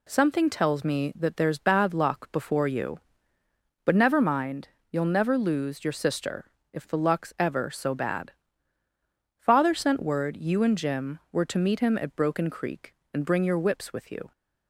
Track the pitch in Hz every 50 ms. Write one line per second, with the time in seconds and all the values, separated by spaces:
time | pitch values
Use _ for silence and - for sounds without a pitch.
0 | _ - - - 277 294 - 349 330 302 - - 170 156 147 143 143 156 147 143
1 | 139 143 - 170 160 160 - - 160 156 156 147 _ 190 190 196 202 190 170 165
2 | 156 139 143 _ - _ - 156 - - 151 147 147 143 135 120 69 65 80 -
3 | _ _ _ _ _ _ _ _ _ _ _ _ _ _ _ _ _ - 175 202
4 | 233 254 285 302 233 156 143 139 131 135 135 139 143 _ _ _ _ _ - 165
5 | 170 170 175 196 220 240 269 262 220 180 156 139 139 139 139 - - 156 147 -
6 | - 151 - - - - - - - _ _ _ _ _ - 160 - _ - 160
7 | 156 165 165 165 - - - - 175 165 139 131 123 - - - - 135 135 131
8 | 131 113 98 85 85 - _ _ _ _ _ _ _ _ _ _ _ _ _ _
9 | _ _ _ _ _ _ _ _ _ - 233 269 302 339 330 - - 285 277 -
10 | - 151 147 143 143 147 151 - 160 165 180 202 226 226 220 170 156 147 139 135
11 | 135 135 147 160 _ _ - 170 170 - - 180 180 196 214 - 240 233 226 -
12 | - 147 _ - 151 151 156 - 170 160 - - - 101 69 - - - _ _
13 | _ _ - 147 147 139 175 180 185 180 180 170 165 202 - - - - - 117
14 | - - - - - - _ _ _ _ _ _ _